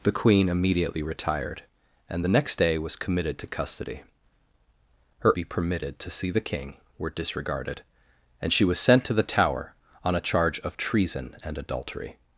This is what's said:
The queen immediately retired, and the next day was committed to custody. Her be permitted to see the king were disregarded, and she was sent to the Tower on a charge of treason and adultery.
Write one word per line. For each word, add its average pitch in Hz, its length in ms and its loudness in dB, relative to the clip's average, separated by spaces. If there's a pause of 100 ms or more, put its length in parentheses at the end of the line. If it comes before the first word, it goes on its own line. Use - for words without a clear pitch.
The 101 80 4
queen 98 380 4
immediately 87 540 0
retired, 76 600 -4 (460)
and 85 160 -4
the 87 60 0
next 131 280 2
day 82 200 4
was 80 180 -2
committed 85 440 -2
to - 80 -10
custody. - 560 -6 (1160)
Her - 140 4
be 87 120 -2
permitted 85 560 -4
to - 120 -6
see 90 200 0
the 92 80 0
king 69 380 -6 (200)
were 78 120 -6
disregarded, 71 720 -4 (600)
and 82 120 -2
she - 100 4
was 90 160 4
sent 127 260 6
to - 80 -2
the 107 100 4
Tower 71 520 0 (300)
on 90 100 2
a 87 60 0
charge 85 400 0
of - 160 -8
treason 76 680 -2
and 80 140 -8
adultery. - 600 -8 (180)